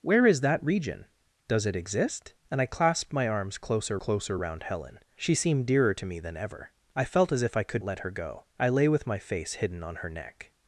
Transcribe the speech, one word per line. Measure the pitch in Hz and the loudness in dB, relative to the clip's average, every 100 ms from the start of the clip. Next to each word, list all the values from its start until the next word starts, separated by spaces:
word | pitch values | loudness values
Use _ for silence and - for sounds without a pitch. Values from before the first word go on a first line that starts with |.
"Where | 151 220 | 4 6
is | 240 147 | 8 6
that | 139 156 | 4 2
region? | 143 202 127 50 - _ _ _ - | 2 0 -2 -8 -12 _ _ _ 0
Does | 113 104 | 2 2
it | |
exist?" | 92 87 101 233 - - _ _ | -2 -2 0 0 -2 -14 _ _
And | 135 | -2
I | |
clasped | 127 - 165 165 - | 0 2 2 2 -2
my | 147 120 | -2 0
arms | 107 98 - | 0 -4 -8
closer | - 110 - 98 | -2 -2 0 -4
closer | - 104 - 92 | 0 -2 0 -4
round | 87 80 | -4 -6
Helen; | - 90 64 - _ | -6 -8 -8 -16 _
she | _ - | _ 0
seemed | 160 170 143 123 | 2 2 0 2
dearer | 135 120 | 4 4
to | 95 95 | 2 -6
me | 85 | -8
than | 82 | -8
ever; | 82 107 - - _ _ 131 | -8 -8 -10 -18 _ _ -4
I | |
felt | 127 185 185 | 0 2 2
as | 131 | 2
if | 120 110 | 0 0
I | |
could | 101 120 | -2 -4
let | 101 92 | -4 -6
her | 92 | -6
go; | 98 80 - _ - | -8 -8 -10 _ -2
I | 127 | 0
lay | 131 147 | 4 4
with | 151 - | 4 0
my | 101 | -6
face | - 95 78 - | -4 -6 -4 -4
hidden | 101 90 | -4 -4
on | 82 82 | -8 -8
her | 87 | -8
neck. | 80 60 _ - _ | -10 -14 _ -20 _